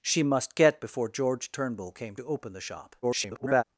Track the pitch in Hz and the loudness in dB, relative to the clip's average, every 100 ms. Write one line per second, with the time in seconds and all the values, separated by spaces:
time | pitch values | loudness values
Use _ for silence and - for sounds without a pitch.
0 | - 170 143 135 - - 156 147 113 - | 0 2 4 2 0 6 6 6 -10 -4
1 | 113 - 131 127 - - 131 104 90 - | -4 0 0 0 -6 -6 -4 -4 -10 -10
2 | 113 104 123 147 113 92 - 85 - - | -12 -10 -6 -6 -8 -12 -10 -12 -14 -4
3 | 123 123 101 113 135 131 117 | -2 -2 -4 -6 2 2 2